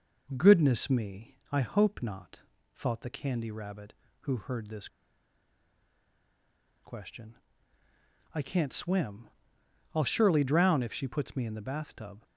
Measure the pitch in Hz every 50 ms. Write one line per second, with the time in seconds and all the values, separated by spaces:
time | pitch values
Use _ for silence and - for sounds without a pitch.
0 | _ _ _ _ _ - 135 123 160 196 208 170 156 135 123 - - - 135 120
1 | 110 101 95 95 117 - _ _ _ _ - 143 120 - - 208 214 208 - -
2 | 127 110 95 95 92 _ - - _ _ _ _ _ _ _ - - 131 117 -
3 | - 123 - - - 139 127 117 113 110 107 110 104 101 101 104 104 107 - _
4 | _ _ _ _ _ - 131 113 - - 127 117 107 104 110 104 - - _ _
5 | _ _ _ _ _ _ _ _ _ _ _ _ _ _ _ _ _ _ _ _
6 | _ _ _ _ _ _ _ _ _ _ _ _ _ _ _ _ _ - - 110
7 | 98 - - - 110 110 120 _ _ _ _ _ _ _ _ _ _ _ _ _
8 | _ _ _ _ _ _ - 160 - - - 180 156 131 - - - 170 185 190
9 | 139 107 98 110 113 - _ _ _ _ _ _ _ _ _ _ _ _ - 160
10 | 143 - - - 226 196 160 151 143 127 143 165 180 190 170 135 123 113 - -
11 | 139 127 - 156 139 - - 131 120 113 107 110 104 127 139 156 151 - - -
12 | 113 98 98 107 _ _ _